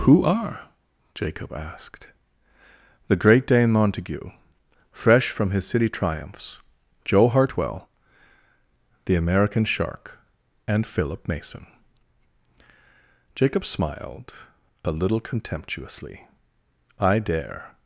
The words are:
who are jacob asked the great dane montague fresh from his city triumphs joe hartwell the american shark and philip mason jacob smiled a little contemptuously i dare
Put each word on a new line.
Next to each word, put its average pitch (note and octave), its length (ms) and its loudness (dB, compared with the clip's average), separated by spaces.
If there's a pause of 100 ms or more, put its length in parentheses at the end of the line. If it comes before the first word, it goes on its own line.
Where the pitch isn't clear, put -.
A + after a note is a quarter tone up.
who D3 180 8
are F#3 460 -2 (440)
jacob - 400 -8
asked - 580 -12 (920)
the G#2+ 100 2
great A2 300 6
dane A#2+ 260 4
montague G2+ 600 0 (600)
fresh A#2+ 380 4
from G2 220 -2
his G2 160 -2
city A#2 220 0
triumphs D#2 680 -6 (480)
joe G#2 220 6
hartwell A2 600 0 (1200)
the F#2+ 80 0
american F#2+ 500 2
shark - 540 -6 (500)
and G#2+ 200 0
philip D#2 400 -4
mason - 400 -8 (1700)
jacob D3+ 280 0
smiled - 840 -6 (340)
a - 60 -2
little F#2 300 -2
contemptuously - 1080 -10 (720)
i G2+ 200 4
dare D#2 560 -6 (100)